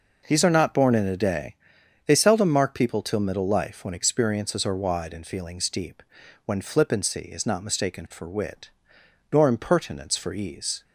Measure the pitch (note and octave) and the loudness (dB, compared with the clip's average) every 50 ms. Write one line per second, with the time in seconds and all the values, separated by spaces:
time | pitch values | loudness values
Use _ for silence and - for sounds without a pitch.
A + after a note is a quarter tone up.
0 | _ _ _ _ _ - D3 D#3 F#3+ F3+ D#3+ D#3+ D#3 C3 _ C#3 C3+ B2+ A#2+ A2 | _ _ _ _ _ 0 2 4 4 4 6 4 4 4 _ 4 4 6 4 4
1 | G2+ F#2+ F#2+ F#2 G#2+ G2 F2 D2+ C2+ - - _ _ _ _ _ _ _ _ _ | 2 0 -2 0 0 0 0 -2 -6 -8 -16 _ _ _ _ _ _ _ _ _
2 | _ - D3 C#3+ - G#3 A3+ A3 G3+ F3 D3 C#3 C#3 - _ - C3 A#2 - G#2+ | _ 4 4 6 6 6 6 6 4 2 4 2 2 2 _ -2 -2 0 0 -4
3 | - - - G#2 G2+ F#2+ F#2 G2+ F#2+ F#2+ G#2 F#2+ D2+ - - - - G2+ F2 E2 | -4 -2 -2 -2 0 -2 -2 -2 0 0 0 0 0 -2 -10 -12 -10 -10 -8 -2
4 | - - - - A#2 G#2+ G#2+ G#2 G#2 - - G#2+ - G#2+ F#2+ F#2 G2 F#2 F2 E2+ | -2 -2 0 2 0 0 0 -2 -4 -4 -6 -4 -2 -2 -2 -2 -2 -2 -2 -2
5 | E2 E2 E2 E2 E2 - - F#2+ F2 E2+ F2 F2+ - - - G#2 F2+ C2+ - - | -4 -8 -12 -14 -12 -10 -10 -8 -8 -10 -8 -6 -6 -4 -4 -6 -8 -8 -12 -20
6 | _ _ _ - - - - _ _ - G#2 G2 - - - D3+ D#3 _ A#2+ G2+ | _ _ _ -20 -20 -20 -20 _ _ -4 -4 -4 -4 0 2 2 2 _ 0 -2
7 | F2+ - - D#2+ D#2 E2 E2+ E2+ - A#2 G2+ F2+ G2+ G#2+ - - G#2+ F#2 - - | -2 -4 -6 -6 -10 -10 -12 -8 -4 -4 -4 -4 -4 -6 -4 -4 -4 -6 -6 -8
8 | E2+ - - - E2+ E2 F#2 G#2 F#2 D2+ - _ - - _ _ _ _ _ _ | -16 -16 -14 -14 -12 -8 -6 -6 -6 -6 -8 _ -20 -20 _ _ _ _ _ _
9 | _ _ _ _ _ _ - D3 D#3 C3+ A#2 A2+ - - F3 E3 - - D#2 C#2 | _ _ _ _ _ _ 4 4 6 4 4 0 2 2 2 2 2 -4 -12 -12
10 | C#2 D#2+ - - - F2 F#2 G2+ G#2 E2+ C#2 - - - - - _ _ | -6 -6 -6 -4 -4 -8 -6 -6 -8 -8 -10 -10 -8 -8 -8 -8 _ _